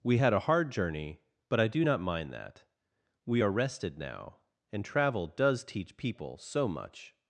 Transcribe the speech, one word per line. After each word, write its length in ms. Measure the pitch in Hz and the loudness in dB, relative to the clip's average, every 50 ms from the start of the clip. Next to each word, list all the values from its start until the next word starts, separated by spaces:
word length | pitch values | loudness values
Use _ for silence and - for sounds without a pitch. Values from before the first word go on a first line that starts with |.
| - | 4
We 140 | 120 123 | 4 4
had 160 | 117 135 123 | 6 6 6
a 160 | 107 95 - | 4 4 4
hard 240 | - 160 170 170 139 | 4 4 4 2 0
journey, 480 | 127 - 92 85 78 76 76 73 78 - _ _ _ _ _ _ | 0 0 0 0 -2 -4 -6 -8 -10 -14 _ _ _ _ _ _
but 100 | 127 113 | 2 2
I 80 | 110 | 2
do 160 | 113 110 156 | 2 4 2
not 180 | 160 151 135 82 | 2 2 2 0
mind 320 | 90 90 85 82 80 67 | 0 -2 -2 -2 -4 -6
that. 340 | 60 55 50 50 - - _ _ _ _ _ _ _ _ _ _ _ _ _ | -10 -12 -12 -14 -16 -20 _ _ _ _ _ _ _ _ _ _ _ _ _
We 160 | 120 120 120 | 0 2 4
are 100 | 110 101 | 4 4
rested 480 | 95 110 127 139 - - - 90 71 76 | 4 2 0 0 -2 -6 -6 -8 -6 -8
now, 380 | 73 65 55 50 50 - - _ _ _ _ _ _ _ | -10 -10 -10 -10 -12 -16 -18 _ _ _ _ _ _ _
and 140 | - 104 98 | -8 -8 -8
travel 420 | - - 143 143 143 120 101 85 | -2 0 0 0 2 0 -2 -4
does 380 | 78 - - 135 139 131 120 - | -4 -2 2 2 2 2 0 -4
teach 320 | - - 101 90 - - | -8 -8 -8 -8 -8 -10
people 400 | - - 120 107 - 80 65 64 | -6 -6 -6 -6 -6 -10 -12 -12
so 320 | - - - - 143 139 107 | -14 -16 -4 -2 -2 0 0
much. 480 | 82 64 50 50 - - - - _ _ _ | -2 -6 -8 -12 -14 -18 -20 -20 _ _ _